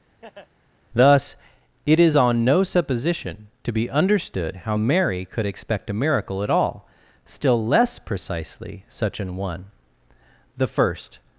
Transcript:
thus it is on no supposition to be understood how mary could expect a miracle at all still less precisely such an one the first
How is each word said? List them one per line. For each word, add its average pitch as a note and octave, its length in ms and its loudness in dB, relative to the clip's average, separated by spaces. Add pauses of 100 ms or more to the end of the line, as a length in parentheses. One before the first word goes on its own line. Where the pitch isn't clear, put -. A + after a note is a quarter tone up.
(960)
thus C#3 400 4 (500)
it D3+ 140 4
is E3 180 6
on A#2+ 300 4
no D3+ 180 4
supposition C3+ 840 -2 (160)
to - 80 -2
be A2+ 180 -2
understood B2 760 -2
how G#2+ 120 0
mary A2 540 0
could A2 160 -4
expect - 440 -4
a G2+ 60 -4
miracle G#2+ 480 -2
at A2 60 -4
all C3+ 380 -2 (380)
still A#2+ 400 0
less D3 340 2
precisely F#2 880 -6
such - 320 -4
an F#2 160 -6
one F#2 300 -6 (920)
the B2+ 100 0
first - 520 -2 (180)